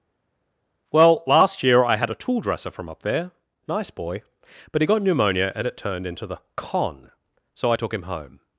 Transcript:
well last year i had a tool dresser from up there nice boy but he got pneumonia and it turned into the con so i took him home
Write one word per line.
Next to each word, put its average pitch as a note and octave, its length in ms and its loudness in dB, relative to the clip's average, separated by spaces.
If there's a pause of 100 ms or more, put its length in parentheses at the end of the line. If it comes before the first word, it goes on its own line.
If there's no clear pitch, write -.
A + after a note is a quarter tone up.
(920)
well E3 340 6
last D#3 380 4
year B2 180 6
i A#2+ 140 2
had A2+ 140 -2
a A2 40 -4
tool B3+ 260 -4
dresser G2 300 -4
from F2 180 -12
up - 140 -16
there D3+ 300 -4 (340)
nice F#3 240 -6
boy F2+ 320 -8 (480)
but A#2 100 -2
he D#3 60 2
got G#3 160 2
pneumonia G2+ 500 2
and A2 140 -4
it A#2+ 100 -6
turned F#2 300 -6
into F2+ 200 -8
the F2+ 120 -10 (160)
con D#2 560 -6 (420)
so A#2+ 200 -2
i A#2 40 4
took A2+ 200 -4
him F#2+ 80 -6
home E2+ 380 -10 (180)